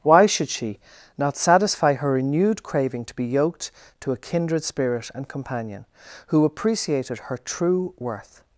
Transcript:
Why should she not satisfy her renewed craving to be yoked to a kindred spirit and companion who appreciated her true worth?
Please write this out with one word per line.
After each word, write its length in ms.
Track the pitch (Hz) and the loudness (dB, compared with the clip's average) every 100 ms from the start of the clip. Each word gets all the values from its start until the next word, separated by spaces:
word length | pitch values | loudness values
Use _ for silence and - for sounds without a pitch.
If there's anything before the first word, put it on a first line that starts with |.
Why 220 | 151 165 | 8 8
should 240 | 208 - 147 | 8 2 -4
she 300 | - 113 101 _ - - - | -4 -8 -10 _ -20 -20 -4
not 200 | 143 - | -4 0
satisfy 560 | - 180 202 - 151 | 4 6 4 2 2
her 200 | 131 143 | 2 0
renewed 500 | 131 135 151 202 220 | 0 2 2 2 0
craving 420 | - 151 135 120 | -2 -2 -2 -4
to 80 | 113 | -10
be 120 | - | -6
yoked 460 | 120 135 160 - - - - _ | -2 0 0 -2 -14 -14 -20 _
to 120 | - | -6
a 60 | 123 | -6
kindred 460 | - 170 165 160 | -4 -2 0 -2
spirit 480 | - - 127 120 - | -4 -2 -2 -2 -6
and 140 | 127 139 | -12 -10
companion 580 | 139 131 123 110 101 - _ - - - | -10 -6 -8 -8 -12 -18 _ -20 -20 0
who 180 | 156 | 2
appreciated 720 | 151 - 220 226 - 139 127 120 | 2 2 -2 -2 -2 -2 -2 -8
her 180 | - 127 | -8 -8
true 560 | - - 175 185 185 - | -8 -2 0 0 -2 -8
worth? 440 | 123 101 - - _ | -8 -8 -12 -20 _